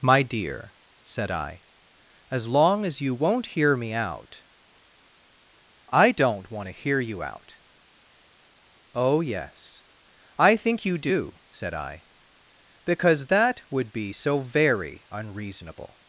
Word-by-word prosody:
"My 130 +2 +7
dear," 115 -5 -6 0.3
said - - -2
I, - - -6 0.7
"as 125 -4 -1
long 165 - +4
as 150 -6 -4
you 135 -2 -1
won't 210 - 0
hear 145 -5 +3
me 115 -2 -6
out" 115 -2 -6 1.5
"I 220 - +7
don't 120 - 0
want 105 -4 -9
to - - -10
hear 140 +6 -1
you 110 -7 -5
out." - - -11 1.4
"Oh, 130 +6 +3
yes, 115 - -7 0.5
I 215 - +9
think 230 0 -1
you 180 -2 0
do," 155 - -2
said - - -7
I, - - -9 0.8
"because 170 -5 +3
that 230 - +4
would 130 -5 -3
be 105 -3 -6
so 145 +6 +1
very 140 +3 +1
unreasonable. 100 -5 -11
135 Hz, 125 wpm, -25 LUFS, 110-165 Hz, 1.5 s, I